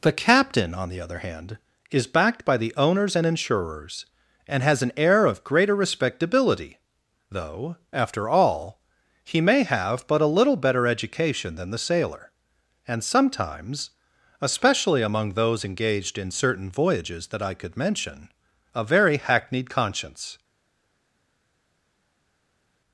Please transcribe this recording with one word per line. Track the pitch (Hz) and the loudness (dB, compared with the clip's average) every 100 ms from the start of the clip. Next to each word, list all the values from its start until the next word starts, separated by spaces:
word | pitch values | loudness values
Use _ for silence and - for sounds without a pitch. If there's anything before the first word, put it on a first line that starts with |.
The | 156 | 2
captain, | 151 - 254 269 - 87 | 2 4 4 4 0 0
on | 92 92 | -4 -6
the | 90 | -8
other | 82 85 | -8 -8
hand, | 92 80 90 107 _ _ _ | -8 -10 -12 -16 _ _ _
is | 143 120 | -2 2
backed | 160 208 226 | 2 2 0
by | - 127 | 0 0
the | 113 | 0
owners | - 143 185 202 175 | 2 2 2 0 0
and | 165 | 0
insurers, | 165 - 107 85 76 78 - - _ _ _ - | -2 0 0 -2 -8 -14 -16 -18 _ _ _ -6
and | 143 | 0
has | 139 147 | 2 2
an | 127 127 | 0 2
air | 160 208 175 | 4 4 4
of | 98 | 0
greater | - 147 202 202 | 0 2 2 2
respectability; | 190 - 127 - 165 262 240 - 82 - _ _ _ _ _ | -2 0 -2 -2 0 2 2 0 -4 -18 _ _ _ _ _
though, | 98 80 82 147 170 _ | -10 -8 -8 -10 -10 _
after | 147 117 - 107 | -2 -2 -2 0
all, | 165 160 78 78 - _ _ _ _ - | 4 4 2 -8 -16 _ _ _ _ -4
he | 165 | 2
may | 170 262 | 4 4
have | 208 117 92 123 - | 2 0 0 -4 0
but | 151 | 2
a | 156 | 4
little | 170 269 226 | 4 2 2
better | 131 127 120 | 2 2 2
education | 113 - - 165 - 95 82 | 0 -4 -2 -2 -2 -8 -8
than | 90 | -8
the | 113 | -6
sailor, | - 170 110 76 - _ _ _ _ _ - | -2 0 0 -6 -18 _ _ _ _ _ -8
and | 117 | -6
sometimes, | - 254 277 - 87 73 90 143 - _ _ _ _ _ | 0 2 2 0 -6 -6 -10 -10 -12 _ _ _ _ _
(especially | 139 - 269 269 - 139 | -4 2 2 2 2 2
among | 107 107 107 | 2 0 -2
those | 95 113 113 101 | 0 0 0 -4
engaged | 92 110 104 92 - | -4 -2 -2 -4 -8
in | 92 | -8
certain | - 131 95 95 | -2 -2 -2 -6
voyages | 110 175 123 82 82 - | -2 0 0 -4 -12 -10
that | 107 | -6
I | 98 | -6
could | 90 90 110 | -8 -10 -4
mention) | 170 208 - 71 82 _ _ _ _ | -4 -4 -6 -12 -20 _ _ _ _
a | 120 110 | -8 2
very | 175 196 143 | 4 4 2
hackneyed | - 120 - 127 127 | 2 2 2 -6 -4
conscience. | - 107 - 76 69 - - _ _ _ _ _ _ _ _ _ _ _ _ _ _ _ _ _ _ _ _ _ _ _ _ _ | -2 -2 -4 -10 -14 -18 -18 _ _ _ _ _ _ _ _ _ _ _ _ _ _ _ _ _ _ _ _ _ _ _ _ _